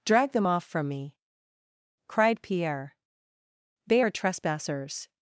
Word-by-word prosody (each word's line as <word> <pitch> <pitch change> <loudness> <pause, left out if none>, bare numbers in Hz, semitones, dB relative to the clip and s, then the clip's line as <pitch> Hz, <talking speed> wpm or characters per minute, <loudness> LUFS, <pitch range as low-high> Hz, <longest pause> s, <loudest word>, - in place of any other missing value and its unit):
"Drag 245 +6 +5
them 225 -7 +2
off 175 -1 +2
from 155 -4 -3
me!" 140 0 -8 0.9
cried 225 0 +3
Pierre. 150 -7 -4 0.9
"They 235 +2 +5
are 235 -4 +4
trespassers! 155 -7 -3
175 Hz, 115 wpm, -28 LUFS, 145-220 Hz, 0.9 s, Drag